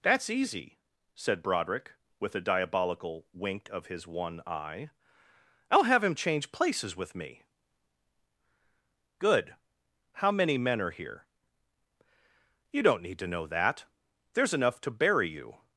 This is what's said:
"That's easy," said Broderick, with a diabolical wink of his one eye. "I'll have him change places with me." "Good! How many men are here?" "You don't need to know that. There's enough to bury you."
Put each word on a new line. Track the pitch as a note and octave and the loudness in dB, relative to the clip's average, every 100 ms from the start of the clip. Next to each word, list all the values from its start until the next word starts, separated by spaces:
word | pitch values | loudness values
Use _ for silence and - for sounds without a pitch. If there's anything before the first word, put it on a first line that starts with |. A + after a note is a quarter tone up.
"That's | - B3 - | 4 2 2
easy," | B3 C4+ F2+ B1+ _ _ _ _ | -4 -2 -6 -12 _ _ _ _
said | - - F#2 | -6 -2 0
Broderick, | F#2+ F2+ F2 A#2 - - _ _ | 0 0 0 -4 -6 -20 _ _
with | G#2 | -6
a | G2+ | -4
diabolical | F#2+ F#2 F2+ F#2+ F#2 E2+ F2 D#2+ _ | 0 0 0 0 -2 -2 -8 -10 _
wink | F2+ G2 G2 - | -8 -6 -6 -8
of | F#2 - | -10 -8
his | F2 E2+ | -12 -8
one | E2+ E2+ E2 - | -6 -6 -8 -8
eye. | D#2+ D2+ D#2+ D3+ _ _ _ _ _ _ _ _ | -8 -8 -12 -14 _ _ _ _ _ _ _ _
"I'll | G4+ | 4
have | B3 B3 | 6 4
him | G#3 D3 | 2 0
change | F3 D3+ - | 0 -2 -4
places | - F4 - G#2 F2 | -2 0 0 -6 -6
with | F2 F2+ | -8 -8
me." | D2 A#1 _ _ _ _ _ _ _ _ _ _ _ _ _ _ _ _ _ _ | -12 -14 _ _ _ _ _ _ _ _ _ _ _ _ _ _ _ _ _ _
"Good! | G3+ C#3 - - _ _ _ _ _ | 4 4 2 -16 _ _ _ _ _
How | - G3 | 0 2
many | G3+ E3+ C3+ | 4 2 2
men | B2 A#2+ | 2 0
are | F2+ | -2
here?" | D#2+ D2+ - _ _ _ _ _ _ _ _ _ _ _ _ _ _ _ | -4 -12 -12 _ _ _ _ _ _ _ _ _ _ _ _ _ _ _
"You | C#4+ | 4
don't | G#3 G#2 | 4 4
need | F2 F#2 | -2 -6
to | F2+ | -4
know | F2 D#2 | -4 -2
that. | D#2+ G2 - - _ _ _ _ | 2 2 0 -14 _ _ _ _
There's | A3+ C4+ | 0 0
enough | D3+ B2 - | 4 2 2
to | C#3+ | -8
bury | A2+ F3 F3 F2 | 0 2 2 0
you." | D#2 A#1 - _ | -6 -14 -18 _